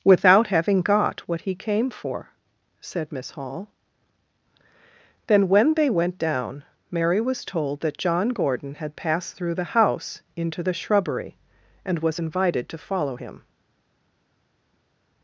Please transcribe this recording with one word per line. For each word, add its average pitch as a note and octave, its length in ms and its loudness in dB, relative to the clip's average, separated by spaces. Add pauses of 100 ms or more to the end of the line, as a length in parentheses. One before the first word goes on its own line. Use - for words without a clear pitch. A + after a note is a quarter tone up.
"Without F#3+ 440 6
having F#3+ 340 2
got G3+ 460 2
what E3 140 -4
he F#3+ 120 -4
came G#3+ 380 -2
for," - 380 -8 (500)
said - 320 -8
Miss C3 200 -8
Hall. C#3+ 380 -10 (1600)
Then G3+ 200 4
when A3 280 4
they D4+ 140 2
went F3+ 280 0
down, C3+ 460 -4 (260)
Mary E3+ 320 0
was B3+ 240 -4
told C#3+ 380 -4
that D#3+ 160 -4
John F3+ 320 0
Gordon C#3+ 460 -2
had D3 200 -8
passed E3+ 400 -4
through E3+ 200 -4
the F3 200 -6
house E3 460 0 (160)
into E3 260 -4
the F3+ 100 0
shrubbery, D#3+ 640 -2 (480)
and E3+ 140 -2
was D#3+ 220 0
invited E3 500 -2
to D#3 100 -12
follow D3 380 -4
him. A#2+ 300 -12 (1800)